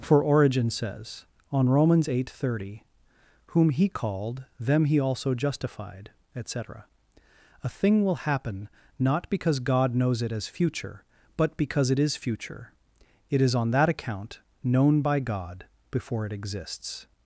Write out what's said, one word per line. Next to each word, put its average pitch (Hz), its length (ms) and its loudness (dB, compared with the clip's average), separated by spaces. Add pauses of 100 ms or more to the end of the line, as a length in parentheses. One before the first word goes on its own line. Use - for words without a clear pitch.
For 147 220 4
Origen 139 480 2
says, - 540 -10 (260)
on 131 180 2
Romans 156 400 4
eight 131 180 -2
thirty, 110 580 -8 (640)
"Whom 165 220 4
He 147 180 2
called, 117 580 -6 (140)
them 147 260 2
He 147 140 2
also 131 360 0
justified," 110 760 -8 (260)
et 117 140 -10
cetera: - 380 -10 (760)
"A 127 60 -4
thing 208 340 4
will 185 240 0
happen 107 400 -4 (300)
not 135 320 0
because 165 300 0
God 127 340 2
knows 123 300 2
it 113 80 -4
as 110 160 -6
future; - 560 -4 (340)
but 160 180 0
because 135 360 0
it 135 80 2
is 147 160 2
future, - 580 -8 (560)
it 139 120 2
is 127 120 4
on 117 180 0
that 143 180 4
account 110 500 -6 (240)
known 139 380 4
by 143 180 0
God, 92 460 -6 (260)
before 117 340 -4
it 104 80 -8
exists." 98 720 -10 (200)